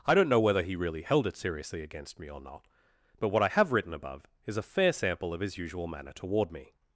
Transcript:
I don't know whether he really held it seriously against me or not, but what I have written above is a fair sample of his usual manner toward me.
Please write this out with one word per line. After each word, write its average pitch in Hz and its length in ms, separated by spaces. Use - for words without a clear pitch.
I 156 100
don't 185 140
know 123 100
whether 101 240
he 92 120
really 82 280
held 147 240
it 90 100
seriously 82 440
against 76 380
me 76 100
or 73 120
not, 69 240
but 110 100
what 104 140
I 98 40
have 190 240
written 98 220
above 69 300
is 107 120
a 107 60
fair 185 280
sample 90 420
of 85 80
his 98 160
usual 85 300
manner 71 240
toward 98 400
me. 78 220